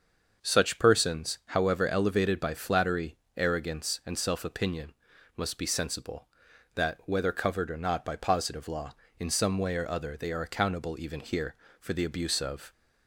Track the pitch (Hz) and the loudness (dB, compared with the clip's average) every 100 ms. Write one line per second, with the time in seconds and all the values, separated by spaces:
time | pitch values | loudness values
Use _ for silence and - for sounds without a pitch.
0 | _ _ _ _ - 104 95 - 117 107 | _ _ _ _ 4 4 4 6 6 6
1 | 90 80 80 - - 95 92 90 92 98 | 4 -2 -6 -8 -2 2 4 4 2 2
2 | 101 98 95 92 80 78 - 92 92 87 | 2 4 2 2 -2 -4 2 2 4 0
3 | 80 - _ - 87 87 80 80 - - | -4 -10 _ 0 0 2 -2 -6 -4 -6
4 | - 87 - 87 90 - 98 82 76 _ | -4 -2 -2 -2 -4 -2 -2 -2 -8 _
5 | _ - - - 85 - 82 - 82 - | _ -20 -16 -8 -6 -4 -2 -2 -2 -6
6 | - - _ _ - - _ - 80 - | -8 -12 _ _ -20 -20 _ 0 0 -2
7 | - 95 90 - 98 95 80 80 90 85 | -2 2 2 2 0 0 -4 -2 0 -2
8 | - 78 - 90 - 73 78 80 73 - | -2 -4 2 2 2 -6 -6 -6 -6 -14
9 | - _ 87 - 101 95 95 87 - 87 | -20 _ -2 2 2 2 0 -2 -2 -4
10 | 76 76 85 82 80 - 101 90 82 80 | -4 -6 -4 -4 -4 0 0 0 -4 -6
11 | 80 78 - 85 76 - - - - 90 | -6 -8 -4 -2 -2 -8 -20 -16 -6 -2
12 | 85 85 80 - 67 71 - _ _ _ | -2 -2 -2 -2 -2 -6 -12 _ _ _